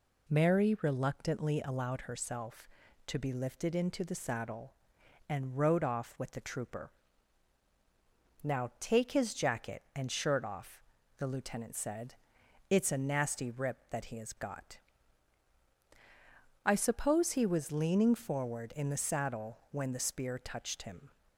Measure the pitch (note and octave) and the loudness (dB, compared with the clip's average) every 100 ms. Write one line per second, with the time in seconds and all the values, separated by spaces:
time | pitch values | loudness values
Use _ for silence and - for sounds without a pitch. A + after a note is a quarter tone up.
0 | _ _ _ D3+ E3+ F#3+ G#3 G#3+ D#3 C3 | _ _ _ 4 6 6 6 4 2 2
1 | C3+ - - D#3 D3+ D3+ D3 C3 B2 C3 | 0 0 -2 0 0 0 0 -2 -2 -4
2 | - A#2+ - A#2+ A2+ - - - - _ | -8 -10 -6 -6 -6 -12 -20 -20 -20 _
3 | - C#3+ C3+ B2+ C3 - E3+ E3+ F3+ - | -6 -4 -2 -2 -4 -2 -2 0 -2 -2
4 | F3 F3+ - A#2 A#2 A2 A#2+ _ _ _ | -6 -4 -4 -4 -4 -8 -12 _ _ _
5 | - - - D3 C3 B2+ D3+ E3+ D3 A#2+ | -20 -20 -4 -4 -2 2 4 4 2 0
6 | A#2 - B2+ - - - A#2+ F2+ C#2+ _ | -4 -8 -8 -6 -6 -6 -6 -8 -10 _
7 | _ _ _ _ _ _ _ _ _ _ | _ _ _ _ _ _ _ _ _ _
8 | _ _ _ _ C#3+ C3+ A#2+ _ - A3+ | _ _ _ _ -2 -2 -2 _ 2 2
9 | B3 C#4+ A#3 - C#3+ A2+ - - _ C#3+ | 4 2 2 0 0 0 -6 -14 _ -6
10 | B2+ - D#3 C3+ A2+ F#2+ - - _ _ | -4 -2 2 2 0 -8 -12 -20 _ _
11 | _ _ C3+ C3 - B2 A#2 - A#2 G#2+ | _ _ -6 -4 -6 -8 -8 -6 -6 -6
12 | B2 - _ _ _ _ _ F#3+ - C#3 | -10 -14 _ _ _ _ _ 4 4 0
13 | C3+ C#3+ D3 - B2 A#2 C3 A#2 _ A#2 | 2 2 0 -2 -6 -2 -2 -2 _ -8
14 | - A#2 A2 - G#2+ F#2 - - _ _ | -6 -10 -10 -8 -8 -8 -14 -20 _ _
15 | _ _ _ _ _ _ _ _ _ - | _ _ _ _ _ _ _ _ _ -20
16 | - - - - - _ - G3+ - A3+ | -20 -20 -20 -20 -20 _ 2 4 2 2
17 | C#4 D#4+ E4+ - A3 F3 C#3+ D3 D#3+ F#3 | 4 4 4 2 2 2 0 0 2 6
18 | A3+ A#3 - C#3 B2 A#2 A#2 D3+ C#3+ C#3 | 6 4 0 -4 -2 -6 -8 -4 -2 -2
19 | - D3+ C#3 A#2 A2 A#2 _ C#3+ C3 B2+ | -2 0 0 -2 -8 -12 _ -4 -2 -2
20 | - - B2+ B2 - A#2 - - - F2 | -4 -4 -4 -6 -8 -10 -8 -8 -10 -14
21 | C#3 _ _ | -18 _ _